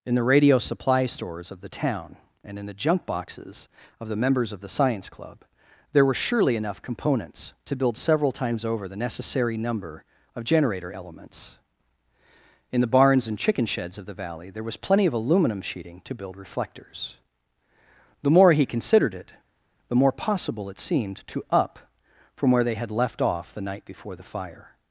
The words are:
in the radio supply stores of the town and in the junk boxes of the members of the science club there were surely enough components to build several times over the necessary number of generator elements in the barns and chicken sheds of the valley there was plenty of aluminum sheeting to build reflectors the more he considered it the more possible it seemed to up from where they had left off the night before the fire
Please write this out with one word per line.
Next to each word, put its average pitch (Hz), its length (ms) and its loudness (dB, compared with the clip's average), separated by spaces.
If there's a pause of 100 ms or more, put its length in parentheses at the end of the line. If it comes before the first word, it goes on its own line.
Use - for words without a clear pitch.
in 123 120 0
the 123 80 2
radio 139 340 6
supply 131 480 0
stores 87 460 -8
of 92 100 -14
the 95 80 -14
town 92 460 -6 (280)
and 101 140 -10
in 101 80 -8
the 101 80 -10
junk 165 320 0
boxes - 640 -8 (320)
of 113 100 -8
the 110 60 -2
members 120 360 0
of 101 80 -10
the 95 100 -12
science 120 400 0
club - 340 -16 (500)
there 139 120 8
were 135 100 2
surely 185 400 2
enough 107 260 -4
components - 720 -4 (120)
to 143 100 -4
build 123 240 0
several 151 320 2
times 117 340 -4
over 113 220 -4
the 92 80 -10
necessary 117 640 -2
number 107 460 -6 (320)
of 117 80 -8
generator 110 480 0
elements 90 680 -14 (1120)
in 123 80 2
the 123 80 2
barns 131 400 6
and 107 100 -4
chicken 131 280 0
sheds 92 320 -6
of 95 80 -10
the 98 80 -10
valley 87 360 -8
there 107 140 -10
was 113 140 -6
plenty 196 280 2
of 151 60 2
aluminum 120 500 2
sheeting 87 440 -10
to 127 100 -8
build 95 220 -10
reflectors - 800 -10 (1080)
the 143 80 4
more 180 220 10
he 143 120 4
considered 123 480 2
it 92 200 -14 (560)
the 123 60 -4
more 131 180 4
possible 117 560 -4
it 95 120 -10
seemed 104 480 -2
to - 220 -6
up - 280 2 (560)
from 131 160 2
where 123 140 4
they 117 100 -2
had 107 160 -6
left 120 320 -2
off 87 320 -2
the 101 80 -6
night 98 240 -8
before 101 300 -12
the 90 60 -18
fire 92 520 -12 (160)